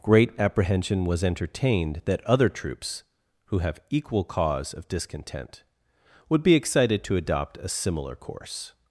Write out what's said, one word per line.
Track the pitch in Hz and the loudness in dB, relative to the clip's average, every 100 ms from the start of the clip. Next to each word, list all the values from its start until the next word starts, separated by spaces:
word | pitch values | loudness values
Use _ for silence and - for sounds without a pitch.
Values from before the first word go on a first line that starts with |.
Great | - 110 117 - | 6 6 6 0
apprehension | 101 - 90 95 - 98 | 0 2 2 0 0 0
was | 90 85 | 0 0
entertained | 92 85 85 - 135 101 80 80 | 0 -2 -6 -2 0 2 0 -4
that | - 92 | -4 -4
other | - 131 113 | 2 4 4
troops, | - 76 60 - - _ _ _ _ | 2 -10 -10 -12 -14 _ _ _ _
who | _ 98 | _ -2
have | 85 - _ | -2 -6 _
equal | 147 - 107 | -6 -2 -4
cause | 90 - 78 69 71 | -2 -2 0 -2 -6
of | - - | -12 -8
discontent, | 87 - 76 - 71 60 - _ _ _ _ _ - _ | -8 -8 -12 -10 -12 -12 -18 _ _ _ _ _ -20 _
would | 156 | 2
be | 180 | 4
excited | 160 - 147 120 104 | 4 4 2 2 0
to | - 95 | 0 -2
adopt | 80 73 71 - | 0 -2 -4 -8
a | 87 | -10
similar | - 101 80 67 | -4 -2 -4 -6
course. | 64 - - - - - _ _ | -10 -12 -14 -14 -14 -16 _ _